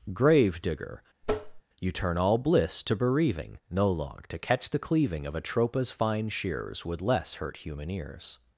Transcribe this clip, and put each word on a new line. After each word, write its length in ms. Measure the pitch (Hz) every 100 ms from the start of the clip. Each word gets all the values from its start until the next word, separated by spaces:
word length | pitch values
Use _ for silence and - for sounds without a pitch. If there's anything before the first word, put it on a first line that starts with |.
| -
Grave 500 | 92 135 160 104 82
digger, 400 | 90 78 - - _ _ - 427 - - _ _
you 100 | 92
turn 280 | - 92 87
all 180 | 92 117
Bliss 460 | 135 123 82 -
to 160 | - 107
bereaving; 600 | 123 139 160 85 53 53 _
no 180 | 92 101
log 380 | 85 73 - -
To 120 | 82
catch 320 | - 131 -
the 80 | 143
cleaving 460 | - 160 131 78
Of 100 | 71
Atropa's 580 | 80 - - 117 135 127
fine 360 | - 110 110 110
shears 560 | - 98 69 50 -
Would 160 | 82 85
less 340 | 98 113 -
hurt 240 | - 78 -
human 300 | - 73 76
ears. 480 | 95 69 80 - - _